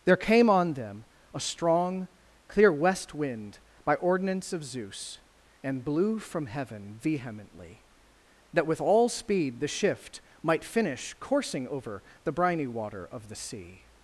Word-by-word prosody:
There 185 0 +8
came 225 +4 +7
on 180 -5 +5
them 110 -5 -11 0.3
a 145 - -7
strong, 175 +5 +1 0.4
clear 205 0 +7
west 185 +3 +1
wind 120 -9 -6 0.3
by 150 0 +4
ordinance 190 +3 0
of 175 -4 -4
Zeus 125 -7 -9 0.4
and 135 -2 -5
blew 185 +9 +1
from 170 -7 -6
heaven 110 -7 -9
vehemently, 110 - -7 0.7
that 170 -3 +2
with 160 -1 -1
all 215 +10 +6
speed 190 - -1
the 150 - -1
shift - - -2 0.2
might 160 -1 +2
finish 230 -1 -2
coursing 245 - -1
over 125 -8 -8 0.2
the 160 - -1
briny 170 -3 +1
water 105 -6 -8
of 110 - -14
the 110 - -14
sea. 95 -3 -11
150 Hz, 145 wpm, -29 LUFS, 120-185 Hz, 0.7 s, There